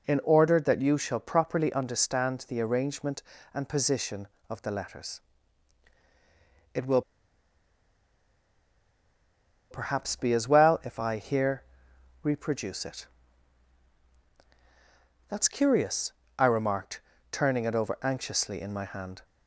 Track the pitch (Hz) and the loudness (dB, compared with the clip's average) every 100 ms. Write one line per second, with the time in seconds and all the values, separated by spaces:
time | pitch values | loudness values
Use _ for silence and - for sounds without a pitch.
0 | - 143 - 156 160 165 143 113 139 147 | 0 0 4 6 6 4 4 2 2 0
1 | - 117 - 170 160 160 156 139 127 120 | 0 -4 0 0 2 0 0 0 -4 -2
2 | - 135 127 127 - 120 113 123 139 139 | -2 0 -2 -4 -6 -4 0 0 -2 -4
3 | 143 139 - - - - 139 147 131 131 | -6 -6 -12 -20 -10 -8 -4 -2 0 -2
4 | - 101 101 _ _ 113 107 101 95 - | -2 -8 -10 _ _ -8 -4 -6 -6 -14
5 | - - _ _ _ _ _ _ _ _ | -16 -16 _ _ _ _ _ _ _ _
6 | _ _ _ _ _ _ _ - 131 127 | _ _ _ _ _ _ _ -6 2 2
7 | - _ _ _ _ _ _ _ _ _ | 2 _ _ _ _ _ _ _ _ _
8 | _ _ _ _ _ _ _ _ _ _ | _ _ _ _ _ _ _ _ _ _
9 | _ _ _ _ _ _ _ - 120 139 | _ _ _ _ _ _ _ -12 -6 -4
10 | - - 123 117 117 147 156 165 123 - | -4 -4 0 0 6 8 8 4 -4 -6
11 | 113 110 - 139 135 135 - - _ - | -4 -4 -2 0 0 -2 -12 -20 _ -20
12 | - _ 151 147 - 135 101 90 - - | -20 _ -4 -4 -4 -4 -6 -8 -10 -12
13 | - _ _ _ _ _ _ _ _ _ | -20 _ _ _ _ _ _ _ _ _
14 | _ _ _ _ _ _ _ _ _ _ | _ _ _ _ _ _ _ _ _ _
15 | _ _ _ 202 - - 285 220 98 - | _ _ _ -2 -2 2 4 4 2 -4
16 | - _ _ - 127 113 110 98 - - | -8 _ _ 2 4 4 0 -2 -6 -16
17 | _ _ _ - 143 127 113 113 104 - | _ _ _ -2 0 0 0 -2 -2 -4
18 | 135 160 - 104 - 98 98 101 98 98 | -4 -4 -4 -6 -6 -8 -6 -6 -8 -10
19 | 92 92 _ _ | -12 -14 _ _